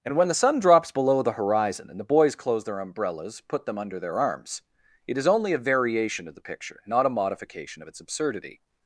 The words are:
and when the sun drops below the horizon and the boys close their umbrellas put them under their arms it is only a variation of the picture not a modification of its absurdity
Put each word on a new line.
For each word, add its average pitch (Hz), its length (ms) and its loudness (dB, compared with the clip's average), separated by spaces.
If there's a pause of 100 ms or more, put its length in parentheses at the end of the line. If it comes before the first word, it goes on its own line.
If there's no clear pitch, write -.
and 139 120 -6
when 180 120 4
the 170 60 -2
sun 269 280 2
drops 175 320 6
below 135 320 2
the 117 100 0
horizon 104 580 0
and 85 80 -14
the 104 60 -10
boys 151 320 4
close 113 280 -2
their 104 140 -6
umbrellas 95 720 -8
put - 180 -6
them 107 120 -6
under 98 200 -8
their 87 220 -4
arms 78 420 -4 (440)
it 123 120 -4
is 135 80 -2
only 208 260 2
a 151 60 0
variation 117 720 -2
of 80 60 -18
the - 60 -20
picture - 460 -16
not 120 200 2
a 131 40 2
modification 95 720 -6
of 78 60 -18
its 80 140 -20
absurdity 131 600 -8 (240)